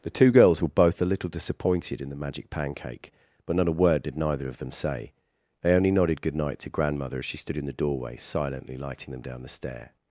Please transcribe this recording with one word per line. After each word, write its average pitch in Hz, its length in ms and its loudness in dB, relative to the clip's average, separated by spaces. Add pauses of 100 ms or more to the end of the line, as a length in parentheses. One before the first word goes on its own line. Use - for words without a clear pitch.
The - 60 -6
two 131 220 6
girls 101 300 8
were 85 60 2
both 85 340 4
a 90 40 2
little 92 240 -2
disappointed 85 720 -2
in 67 80 -8
the 71 60 -8
magic 71 340 -8
pancake, 71 600 -8 (340)
but 87 100 -2
not 90 120 4
a 82 40 2
word 80 320 4
did 71 140 -8
neither 73 300 -2
of 64 100 -10
them 65 140 -8
say. 65 400 -4 (500)
They 87 120 4
only 95 180 4
nodded 85 300 2
good 73 140 -4
night 73 240 -2
to - 100 -10
Grandmother 71 500 -4
as 65 60 -8
she - 120 -8
stood - 200 -6
in 71 80 -6
the 71 80 -6
doorway 64 440 -4
silently 67 600 -4
lighting 67 340 -10
them 64 100 -10
down 64 220 -10
the 64 40 -12
stair. 60 460 -10 (160)